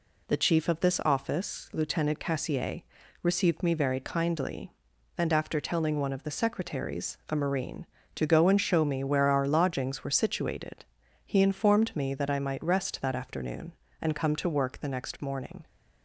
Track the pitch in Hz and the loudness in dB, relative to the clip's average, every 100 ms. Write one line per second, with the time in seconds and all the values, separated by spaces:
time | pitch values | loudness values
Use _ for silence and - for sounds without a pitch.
0 | _ _ - 151 - 160 165 160 180 - | _ _ -4 -2 2 2 2 2 2 2
1 | - 135 - 147 - - - 160 156 - | 0 0 0 -4 -4 -10 -8 -4 -2 0
2 | 147 151 - 160 - 139 90 - _ - | 0 0 -2 -2 0 -2 -2 -6 _ -20
3 | - _ 175 - 175 160 175 160 135 131 | -20 _ -2 2 2 2 0 2 0 0
4 | - 170 170 165 131 - - _ _ _ | -2 -2 0 0 -4 -6 -12 _ _ _
5 | _ - 170 156 - 151 - 170 156 151 | _ -4 2 2 0 -4 -2 -2 0 0
6 | 139 135 151 - 226 226 - 135 - - | -2 -4 -6 -2 -2 -2 -6 -4 -4 -6
7 | - - - 151 143 139 120 - 160 _ | -8 -12 -4 -2 0 -2 -4 -10 -14 _
8 | _ - 156 160 175 196 - 170 147 135 | _ -4 4 6 6 4 4 2 2 0
9 | 135 143 139 139 139 156 180 147 131 135 | 0 2 4 4 2 2 2 0 -4 -4
10 | 147 - 214 - 123 69 - - - _ | -4 -2 -2 -2 -4 -4 -10 -14 -20 _
11 | _ _ _ 196 196 190 208 208 220 - | _ _ _ 4 4 4 4 4 4 0
12 | 135 135 143 139 139 135 160 190 - - | -2 -2 -2 0 -2 -2 0 0 0 -4
13 | 135 127 127 131 123 - 165 - _ _ | -2 -2 -6 -6 -6 -6 -10 -14 _ _
14 | 160 151 151 151 175 147 127 - 143 131 | -2 0 0 0 0 0 -2 -4 -6 -6
15 | - - 139 139 131 - - _ _ _ | -6 -8 -6 -6 -8 -14 -18 _ _ _